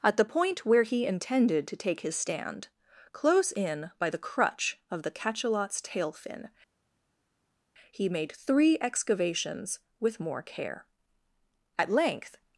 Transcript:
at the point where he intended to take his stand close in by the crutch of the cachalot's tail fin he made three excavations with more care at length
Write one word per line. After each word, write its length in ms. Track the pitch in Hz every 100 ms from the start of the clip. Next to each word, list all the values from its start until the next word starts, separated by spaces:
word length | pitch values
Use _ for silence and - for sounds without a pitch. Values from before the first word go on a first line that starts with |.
at 140 | 214 214
the 80 |
point 400 | 214 320 370 359
where 200 | 220 233
he 220 | 226 247 -
intended 640 | 185 - 262 233 156 143
to 80 | -
take 240 | 196 165
his 160 | 160 -
stand 520 | - 160 - - - _ _ - -
close 400 | - 294 370 370
in 400 | - 185 151 156 _
by 140 | 170
the 120 | 160
crutch 560 | - - 226 - - - _
of 100 | 175
the 100 | 156
cachalot's 720 | - 220 220 240 214 196 -
tail 300 | - 196 156
fin 380 | - - - - _ _ _ _ _ _ _ _ _ _ _ _ _ -
he 180 | - 196
made 240 | 170 156
three 440 | - - 269 311 311
excavations 1000 | 247 - - 202 175 170 160 156 - - _ _
with 220 | 226 220
more 220 | 165 127
care 420 | - - 110 - - _ _ _ _ _ _ _ _ -
at 100 | -
length 500 | 233 330 - - - _